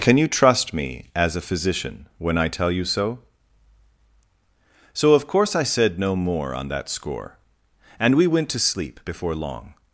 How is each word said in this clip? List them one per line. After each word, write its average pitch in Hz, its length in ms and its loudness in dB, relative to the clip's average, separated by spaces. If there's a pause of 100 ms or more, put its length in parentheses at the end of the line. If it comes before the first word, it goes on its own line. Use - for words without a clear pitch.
Can 120 160 6
you 156 100 4
trust - 460 4
me 65 320 -6 (100)
as 85 200 0
a 87 60 -4
physician 80 640 -4 (100)
when 82 180 -2
I 82 120 2
tell 87 240 -2
you 90 140 -2
so?" 107 340 -4 (1800)
So 151 180 6
of 143 140 4
course 202 280 0
I 170 60 2
said 110 380 0
no 98 160 0
more 82 400 -2
on 67 140 -8
that 69 200 -6
score, - 480 -10 (640)
and 123 160 2
we 170 100 4
went 160 240 0
to - 80 -6
sleep 87 460 -4
before 82 320 -6
long. 69 380 -10 (200)